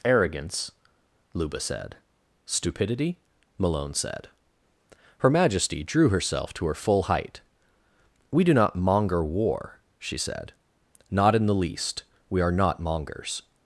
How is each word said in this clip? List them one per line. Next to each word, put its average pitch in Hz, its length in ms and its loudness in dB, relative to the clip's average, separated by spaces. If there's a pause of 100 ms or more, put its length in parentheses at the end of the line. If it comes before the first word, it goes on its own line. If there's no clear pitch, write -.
"Arrogance?" 87 680 0 (640)
Luba 80 240 -4
said. - 380 -8 (500)
"Stupidity?" 120 720 -4 (400)
Malone 73 340 -2
said. - 360 -8 (920)
Her 135 100 6
Majesty 113 540 2
drew 156 260 4
herself 82 460 -2
to - 100 -4
her 76 80 0
full 101 300 2
height. - 380 -2 (920)
"We 165 120 4
do 170 120 4
not 113 200 4
monger 92 480 2
war," 82 600 -4 (160)
she - 180 -8
said. - 360 -8 (580)
"Not 101 240 6
in 110 100 2
the 104 80 2
least. - 480 -4 (300)
We 92 100 2
are 87 100 2
not 90 280 2
mongers." 80 640 -6 (220)